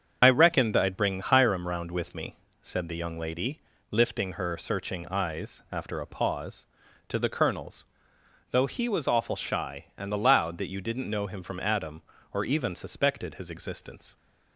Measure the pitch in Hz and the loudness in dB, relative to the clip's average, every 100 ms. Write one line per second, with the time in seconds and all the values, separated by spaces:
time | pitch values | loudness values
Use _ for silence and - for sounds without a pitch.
0 | _ _ 127 127 165 - 117 104 95 95 | _ _ 6 8 6 6 4 4 2 2
1 | 101 95 - 131 120 92 87 87 85 87 | 0 0 4 6 6 2 0 -2 -2 -2
2 | 85 85 85 - _ _ - 95 85 85 | -4 -6 -10 -12 _ _ -4 -4 -2 -4
3 | 85 82 82 82 107 156 _ _ _ 107 | -2 -2 -4 -2 -4 -6 _ _ _ 2
4 | 117 - 95 87 90 85 - 101 - 90 | 2 2 -4 -2 -4 -4 -2 -2 -2 -8
5 | 87 98 87 80 104 - _ 87 - 82 | -2 -2 0 -4 -8 -12 _ -6 -4 -6
6 | 73 - 113 76 78 - - _ - _ | -6 -2 0 0 -6 -12 -20 _ -20 _
7 | _ 117 113 - 147 92 71 - - _ | _ -2 -2 2 2 2 -8 -14 -18 _
8 | _ _ _ _ _ 127 131 - 233 196 | _ _ _ _ _ 0 2 -2 0 0
9 | 139 120 - 101 - 95 73 69 - - | 2 0 0 -4 -2 -2 -4 -10 -14 -8
10 | 101 104 117 131 85 85 90 95 98 117 | -4 2 4 4 2 -4 -6 -4 -4 -4
11 | 107 107 101 98 90 92 104 107 82 78 | -4 -4 -4 -6 -8 -4 -2 -2 -4 -10
12 | _ - _ 101 98 151 123 87 - - | _ -20 _ -4 0 0 -2 -4 -8 0
13 | 143 - 87 - 87 82 - 90 - - | 0 0 -8 -8 -10 -8 -8 -8 -12 -14
14 | - - _ _ _ | -18 -20 _ _ _